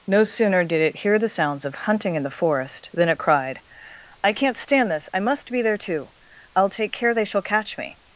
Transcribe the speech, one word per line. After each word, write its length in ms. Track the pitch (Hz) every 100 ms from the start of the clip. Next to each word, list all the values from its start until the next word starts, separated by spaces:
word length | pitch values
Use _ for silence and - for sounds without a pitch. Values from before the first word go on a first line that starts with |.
| -
No 160 | 202
sooner 400 | 214 - 214 185
did 180 | 170 160
it 200 | 156 -
hear 180 | 202 214
the 100 | 220
sounds 340 | - 147 143
of 120 | 139
hunting 400 | 143 - 214 196
in 80 | 160
the 80 | 139
forest 580 | - 170 139 135 - -
than 160 | 170 170
it 120 | 160
cried: 400 | - 147 131 127 _ - - - - -
'I 100 | 202
can't 240 | 214 269 233
stand 320 | - 277 220
this, 220 | 156 -
I 60 | 185
must 320 | 214 285 -
be 100 | 247
there 160 | 226 208
too; 320 | - 156 127 _ _ - -
I'll 140 | 185 196
take 220 | 208 214
care 220 | - 240
they 100 | 233
shall 200 | 208 202
catch 340 | - 214 214 -
me. 220 | - - _